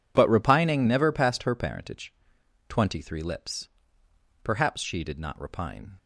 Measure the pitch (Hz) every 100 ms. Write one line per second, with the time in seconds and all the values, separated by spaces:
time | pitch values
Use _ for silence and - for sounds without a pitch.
0 | _ - 110 110 120 143 165 143 117 131
1 | 156 151 127 - 127 120 71 50 - -
2 | - _ _ _ _ _ _ - 101 80
3 | - 80 82 - - - - _ _ _
4 | _ _ _ _ - 107 151 - - 90
5 | 76 71 78 - 71 - 82 50 92 98